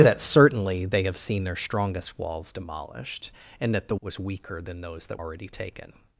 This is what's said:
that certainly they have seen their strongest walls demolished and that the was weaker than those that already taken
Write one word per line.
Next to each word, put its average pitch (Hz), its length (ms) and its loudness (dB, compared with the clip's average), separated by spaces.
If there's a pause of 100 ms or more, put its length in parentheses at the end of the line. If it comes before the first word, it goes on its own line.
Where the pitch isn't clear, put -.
that 113 160 4
certainly 104 640 6
they 98 180 2
have 92 140 0
seen 101 260 2
their 90 120 -2
strongest 98 600 -2
walls 82 340 -6
demolished 85 800 -8 (280)
and 117 160 2
that 98 120 0
the 110 140 2
was - 180 -6
weaker 95 420 -4
than 87 200 -8
those 82 260 -8
that 101 140 -6
already 82 320 -6
taken - 440 -6 (260)